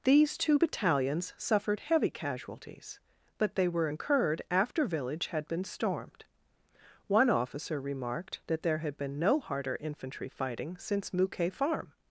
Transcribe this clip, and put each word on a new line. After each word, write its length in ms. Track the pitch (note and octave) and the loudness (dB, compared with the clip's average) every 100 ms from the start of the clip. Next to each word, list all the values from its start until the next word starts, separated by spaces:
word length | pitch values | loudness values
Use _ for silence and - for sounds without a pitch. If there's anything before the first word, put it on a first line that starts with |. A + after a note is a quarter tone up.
These 340 | - C#4+ D4+ - | 6 6 6 2
two 220 | - D4 | 2 4
battalions 760 | E4 - G3 C#3+ C3 D3+ - - | 2 2 2 2 2 -2 -4 -10
suffered 440 | - G#3 - G#3 | 0 0 2 -4
heavy 280 | - D#4+ G#3 | 2 2 2
casualties 880 | - - B2+ - - - - - - _ _ _ _ | -2 -6 -6 -8 -12 -12 -16 -16 -20 _ _ _ _
but 160 | G#3 | -2
they 140 | - F3+ | 2 0
were 200 | E3+ D#3+ | 2 -2
incurred 540 | D3+ - C#4 E3+ E3 - | -4 0 2 2 -2 0
after 360 | F3+ A3+ - A#3+ | 0 2 0 0
village 400 | D#3+ B2+ D#3+ - | -2 -2 -4 -4
had 200 | D#3+ D3 | -4 -2
been 160 | E3 | -4
stormed. 640 | F#3+ - G#3+ D3 - - - _ _ _ _ _ - - _ | -4 -4 -2 -2 -6 -18 -20 _ _ _ _ _ -20 -20 _
One 220 | G3+ B3+ | 4 4
officer 500 | C#3 B2 E3 - D3 | 4 2 -4 -4 -4
remarked 640 | C#3 C#3 B2 B2+ F#3 - - | -4 -4 -2 -4 -6 -14 -4
that 160 | D#3+ | -2
there 160 | E3+ D#3 | 0 0
had 180 | D3+ D3 | -2 -4
been 220 | C#3 C#3+ | -6 0
no 200 | E3+ D4 | 2 2
harder 380 | - C#3 C3+ B2+ | 0 -4 -4 -4
infantry 480 | D3+ D3 C3 - A2+ | -6 -6 -8 -6 -8
fighting 480 | - C3 A#2+ D3 F3+ | -4 -4 -2 -6 -8
since 340 | - G3+ - | -4 -4 -2
Mouquet 380 | F3+ F#3+ - F3 | 0 0 0 -4
Farm. 420 | - D4 A#3 D3 _ _ | 0 -2 -2 -6 _ _